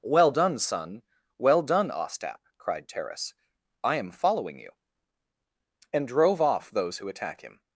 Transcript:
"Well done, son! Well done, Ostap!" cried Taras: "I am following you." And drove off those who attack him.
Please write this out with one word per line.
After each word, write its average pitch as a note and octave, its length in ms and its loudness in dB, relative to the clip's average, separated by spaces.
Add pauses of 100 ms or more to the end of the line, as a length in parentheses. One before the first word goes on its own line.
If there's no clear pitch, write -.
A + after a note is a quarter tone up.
"Well D3+ 300 6
done, D#3 280 0
son! F#2 440 -6 (340)
Well C#3+ 240 4
done, E3 280 0
Ostap!" D2+ 500 -8 (180)
cried D#2 300 -6
Taras: - 460 -10 (500)
"I C3+ 120 0
am G2 160 -6
following G#2 480 -2
you." G1+ 120 -18 (1200)
And C#3+ 140 0
drove D#3+ 340 4
off C3 280 0
those F#2 300 -2
who G2 80 -10
attack F#2+ 340 -10
him. G#1+ 200 -20 (140)